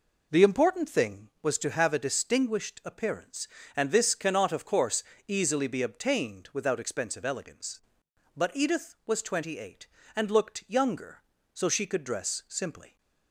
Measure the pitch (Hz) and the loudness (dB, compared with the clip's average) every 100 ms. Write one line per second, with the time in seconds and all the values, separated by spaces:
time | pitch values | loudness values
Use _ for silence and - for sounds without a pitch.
0 | _ _ _ 156 202 196 330 370 311 - | _ _ _ 6 6 6 2 2 0 2
1 | 110 98 107 _ 151 - 151 156 165 147 | 0 -2 -20 _ -4 -2 -2 2 2 2
2 | 139 - - 254 254 214 - - 175 - | -2 -2 0 0 0 -2 -6 -12 -16 -6
3 | 220 101 - - - - - - 139 202 | -4 -4 -10 -12 -12 -14 -8 -2 4 4
4 | 233 - 196 190 190 156 - 196 120 - | 4 0 0 2 2 -2 0 2 2 -2
5 | - - - 196 160 151 135 127 120 - | -6 -20 -4 0 2 2 0 0 -2 -2
6 | 247 269 123 98 - 139 131 117 107 - | -2 0 -2 -8 -8 -2 0 -2 -4 -6
7 | 113 101 123 123 - 71 - - _ _ | -6 -6 -6 -6 -10 -14 -14 -14 _ _
8 | _ _ _ 143 180 277 294 339 - _ | _ _ _ -4 -2 0 0 0 -4 _
9 | - 220 - 175 156 139 101 - - _ | -4 -4 -2 -6 -4 -10 -12 -16 -20 _
10 | - - 214 214 208 - - 233 269 - | -10 -4 4 4 4 -10 -2 0 2 -2
11 | 85 - _ _ _ - 180 - 202 185 | -8 -20 _ _ _ -2 0 0 -2 -4
12 | 135 104 - - _ - 180 - - _ | -2 -4 -4 -8 _ -6 -6 -8 -20 _
13 | _ _ _ | _ _ _